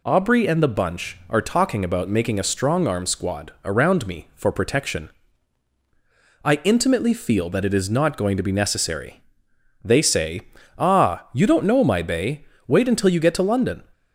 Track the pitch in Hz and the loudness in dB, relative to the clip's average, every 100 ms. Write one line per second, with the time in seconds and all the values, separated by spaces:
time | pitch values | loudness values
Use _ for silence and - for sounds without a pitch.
0 | 117 165 196 240 180 160 147 107 90 87 | 0 0 2 2 2 2 2 0 -4 -4
1 | - - - 113 - 170 190 107 90 92 | -12 -14 -2 -2 0 -2 0 -2 -2 -2
2 | 90 107 117 104 - - 135 175 147 90 | 0 -2 0 -2 -4 -2 -2 0 0 -2
3 | 90 - 90 78 76 - - 101 160 190 | -6 -6 -6 -6 -12 -12 -2 0 2 0
4 | 101 82 - - 104 - 95 139 - - | -2 -10 -14 -4 -2 -2 -2 -4 -4 -10
5 | 78 _ _ _ _ _ _ _ _ _ | -10 _ _ _ _ _ _ _ _ _
6 | _ _ _ _ 147 147 190 233 262 247 | _ _ _ _ -2 0 2 2 2 2
7 | 226 233 - 101 85 95 98 98 95 120 | 0 -2 0 0 0 -2 0 0 0 0
8 | 151 143 104 98 98 98 101 - - 78 | 0 -2 -2 0 0 0 0 -2 -4 -6
9 | 64 - _ _ _ _ _ _ 92 127 | -10 -20 _ _ _ _ _ _ 2 2
10 | 160 92 78 85 - - - - 165 190 | 4 0 -2 -8 -12 -20 -20 -2 2 4
11 | 117 85 - 117 220 311 180 262 175 90 | 2 0 -8 0 2 4 2 2 2 0
12 | 85 82 101 147 - _ - 156 254 220 | -2 -2 -4 -6 -12 _ 0 2 2 2
13 | 190 170 160 170 190 247 220 82 - _ | 2 2 2 2 0 0 -2 -4 -14 _
14 | _ | _